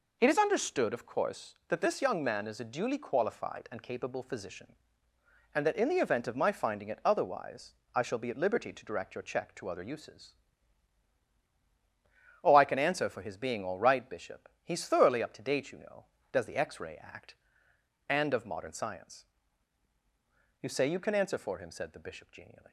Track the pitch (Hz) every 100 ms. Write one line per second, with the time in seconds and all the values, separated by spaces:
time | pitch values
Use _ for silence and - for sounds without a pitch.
0 | _ _ 247 370 415 381 - - 110 117
1 | - - 90 - - _ _ 170 - -
2 | 269 196 131 104 107 107 117 131 233 285
3 | - 131 107 - - - - 117 - 123
4 | 127 131 - 120 95 - - _ _ _
5 | _ _ _ _ _ 151 147 - 254 359
6 | 247 127 120 120 180 202 117 104 104 -
7 | 185 208 107 - - - - _ _ 123
8 | 120 120 120 113 185 226 104 87 - 104
9 | 95 107 - - 95 - 98 87 95 151
10 | - - - _ _ _ _ _ _ _
11 | _ _ _ _ _ _ _ _ _ _
12 | _ _ - - 180 147 139 131 156 180
13 | 104 - 95 95 131 110 92 92 120 135
14 | 113 85 - - - _ - 170 - 339
15 | 185 123 101 - 107 143 - 78 - -
16 | - _ _ 135 107 - 151 - 82 78
17 | 98 107 - - _ _ _ _ _ _
18 | - 143 151 123 98 82 80 - 117 92
19 | - - _ _ _ _ _ _ _ _
20 | _ _ _ _ _ _ 131 - 135 180
21 | 214 208 190 117 - 90 87 - 85 85
22 | 85 - - - 85 - -